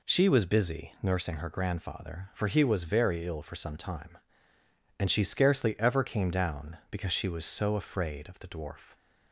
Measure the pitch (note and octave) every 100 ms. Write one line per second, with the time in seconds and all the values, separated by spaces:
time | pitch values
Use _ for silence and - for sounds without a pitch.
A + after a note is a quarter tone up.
0 | - - F#3+ C3+ F2+ G#2+ F2 D2+ - -
1 | F#2+ F#2 - D#2 E2 - F#2 F2 - -
2 | - D#2+ F#2+ - G#2 C#3 C3+ G2 E2+ G#2+
3 | A2+ E2+ E2+ D#2 - F2 D#2 D2+ - D#2+
4 | - - _ _ _ _ _ _ _ -
5 | F#2+ - G2 - C3+ C3+ A2+ G#2 A#2 C3
6 | C3 A2 F#2 F2+ F2 C#2+ D2 E2 _ G2
7 | E2 - F#2+ E2+ - - G#2 G#2 - -
8 | E2 D2 D2 - - E2 D2 - - _
9 | _ _ _